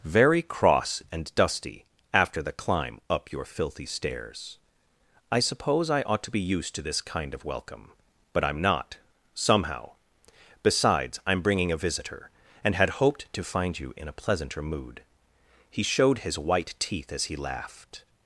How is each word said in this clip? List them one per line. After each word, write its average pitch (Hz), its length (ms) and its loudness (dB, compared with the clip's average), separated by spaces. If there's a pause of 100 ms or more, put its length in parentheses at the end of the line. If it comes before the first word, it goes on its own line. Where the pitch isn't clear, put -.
Very 127 380 6
cross - 720 2
and 82 240 -8
dusty - 500 0 (260)
after 90 300 4
the 71 100 -6
climb 69 460 -2 (100)
up - 240 -2
your 67 140 -6
filthy 73 400 -4
stairs - 720 -8 (720)
I 117 80 2
suppose 151 520 0
I 143 100 2
ought 107 220 -2
to - 80 -10
be 107 80 0
used 92 360 -2
to - 60 -6
this 73 200 -4
kind 71 340 -6
of 69 100 -14
welcome 62 460 -8 (420)
but 73 120 2
I'm 71 160 -2
not, 87 360 0 (360)
somehow. 78 580 2 (720)
Besides, 85 640 4
I'm 95 140 2
bringing 92 280 2
a 82 80 0
visitor, - 540 -4 (320)
and 104 120 2
had 95 260 2
hoped 139 320 2
to 95 100 -6
find 90 340 -2
you 64 200 -10
in 76 100 -12
a 76 60 -12
pleasanter 78 480 -4
mood." 71 400 -8 (680)
He - 140 -4
showed 131 360 2
his 82 200 -6
white 85 400 0
teeth - 320 -6
as 71 140 -4
he 78 100 -6
laughed. - 680 -10 (200)